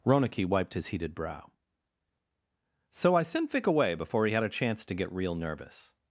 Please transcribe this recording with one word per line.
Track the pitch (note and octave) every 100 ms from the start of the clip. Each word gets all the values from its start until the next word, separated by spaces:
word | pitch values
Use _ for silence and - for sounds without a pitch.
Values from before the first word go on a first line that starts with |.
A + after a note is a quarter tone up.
Ronicky | - C#3 B2 -
wiped | F#2 F#2+ F2+
his | F#2 -
heated | F#2 D#2+
brow. | F2 D#2+ D2+ - _ _ _ _ _ _ _ _ _ _ _ _ _ _
"So | - F3+
I | F3
sent | E3 G#3+ D#4+
Vic | C4+ G#3
away | D#3 A2
before | E2 E2 A2+
he | G#2+
had | A2
a | A2
chance | - A#2+ G#2+
to | -
get | F#2 F2+
real | F#2 F#2
nervous. | E2+ E2 C#2+ C#2+ - - _ _